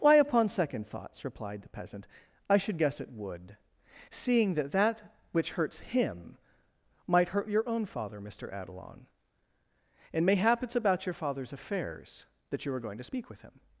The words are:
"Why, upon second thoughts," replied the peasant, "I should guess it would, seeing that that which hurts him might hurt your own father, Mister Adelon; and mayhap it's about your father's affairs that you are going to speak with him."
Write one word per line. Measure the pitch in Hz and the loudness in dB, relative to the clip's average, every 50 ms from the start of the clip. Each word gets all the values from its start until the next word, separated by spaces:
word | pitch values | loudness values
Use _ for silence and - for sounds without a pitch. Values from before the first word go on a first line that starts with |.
"Why, | - 294 302 | 10 10 10
upon | 302 285 294 - 240 226 208 | 10 8 6 6 4 4 4
second | - - 165 - - 110 107 | 2 0 0 0 0 -6 -6
thoughts," | - - 107 95 - - - - | -6 -8 -8 -8 -10 -14 -8 -8
replied | 131 - - 110 101 104 104 | -8 -6 -4 -6 -6 -6 -8
the | 98 - | -10 -12
peasant, | - - 92 - - 101 - - - - - _ _ _ _ - | -10 -10 -10 -8 -10 -12 -12 -12 -20 -20 -20 _ _ _ _ 4
"I | 202 | 4
should | 202 - - 190 151 | 4 4 0 0 2
guess | 151 143 - - | 2 2 2 -2
it | 135 - | -10 -10
would, | 127 107 104 95 87 87 90 95 104 _ _ _ _ _ _ _ - - - - | -8 -6 -6 -6 -6 -8 -10 -16 -18 _ _ _ _ _ _ _ -20 -20 -20 -14
seeing | - - - 247 247 233 220 196 175 | -10 -4 0 2 4 4 4 4 2
that | 151 139 143 | 0 -2 0
that | 151 190 202 226 220 - - - _ _ _ _ | 2 2 2 2 0 -4 -14 -20 _ _ _ _
which | - 165 156 - - - | -2 0 0 0 -2 -2
hurts | 160 - - - | -2 -2 -4 -12
him | - - - 254 214 123 90 87 85 - - - _ _ _ _ _ _ _ _ _ _ _ _ _ | -12 -2 0 0 0 0 -2 -8 -12 -16 -18 -20 _ _ _ _ _ _ _ _ _ _ _ _ _
might | - 180 175 180 - | 2 4 4 4 4
hurt | - 202 - 214 | 0 -2 -2 0
your | 208 214 220 240 | 0 0 0 0
own | 233 226 220 | -2 -2 -4
father, | - - 127 110 101 107 104 | -4 -4 -6 -6 -6 -6 -10
Mister | 101 104 - - 127 - 95 | -10 -12 -10 -10 -10 -8 -8
Adelon; | 101 92 82 90 90 90 92 - 95 - _ _ _ _ _ _ _ _ _ _ _ _ _ _ _ _ _ _ _ - - | -8 -8 -8 -10 -12 -14 -14 -16 -18 -20 _ _ _ _ _ _ _ _ _ _ _ _ _ _ _ _ _ _ _ -20 -6
and | - 160 170 | -2 2 4
mayhap | 185 202 185 196 226 240 233 | 4 4 4 4 4 4 2
it's | 254 226 - | 0 -2 -2
about | 240 214 202 185 180 - | 2 2 2 2 2 -2
your | - 165 | -6 -6
father's | - 170 143 135 135 131 123 | -4 -4 -4 -4 -4 -6 -8
affairs | 151 131 - - 202 185 139 85 80 - - - - - - _ _ _ _ _ | -10 -12 -8 -4 -4 -4 -2 -4 -6 -10 -14 -16 -18 -20 -20 _ _ _ _ _
that | 151 135 - | -8 -4 -4
you | 143 | -4
are | 131 127 | -4 -4
going | 117 107 101 | -4 -6 -8
to | 113 123 | -8 -8
speak | - - 254 - - | -6 -6 -8 -8 -8
with | 104 - | -16 -16
him." | - 117 _ - _ _ _ _ | -18 -20 _ -20 _ _ _ _